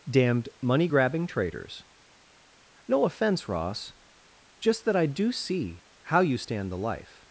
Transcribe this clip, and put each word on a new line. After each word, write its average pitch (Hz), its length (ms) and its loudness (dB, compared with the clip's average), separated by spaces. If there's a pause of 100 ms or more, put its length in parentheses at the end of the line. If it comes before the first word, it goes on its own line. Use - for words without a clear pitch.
Damned 120 400 4 (120)
money 135 260 2
grabbing 147 420 2
traders. 85 560 -6 (1040)
No 269 160 2
offense, 202 460 0
Ross; 90 440 -4 (640)
just 226 260 0
that 208 100 2
I 165 120 4
do 196 260 0
see 110 520 -6 (180)
how 170 180 2
you 147 160 2
stand 101 340 -4
the 90 60 -6
life. 98 540 -8